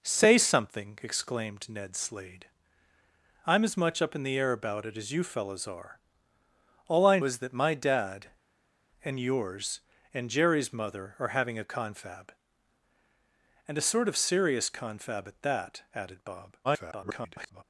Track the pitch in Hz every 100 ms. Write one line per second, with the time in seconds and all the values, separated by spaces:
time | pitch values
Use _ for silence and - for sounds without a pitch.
0 | - - 214 233 - 135 104 110 101 104
1 | 113 - - 120 110 101 - 107 98 90
2 | - 104 92 92 - _ _ _ _ _
3 | _ _ _ _ - 190 220 185 165 -
4 | 156 151 135 135 135 117 110 104 110 107
5 | 107 151 175 - 98 95 - 87 90 -
6 | _ _ _ _ _ _ _ _ - 170
7 | 196 190 139 120 127 123 151 147 139 131
8 | 98 98 - _ _ _ _ _ _ _
9 | 151 131 123 131 98 98 - - _ _
10 | _ 131 120 131 170 156 123 117 107 98
11 | 98 - 120 135 120 113 104 127 110 101
12 | 98 90 90 _ _ _ _ _ _ _
13 | _ _ _ _ _ _ - 147 - 226
14 | 220 - - 180 180 123 - - 117 107
15 | - 104 98 - 143 123 90 - _ 113
16 | 95 95 - 92 95 _ 131 147 85 104
17 | 101 - 113 - - -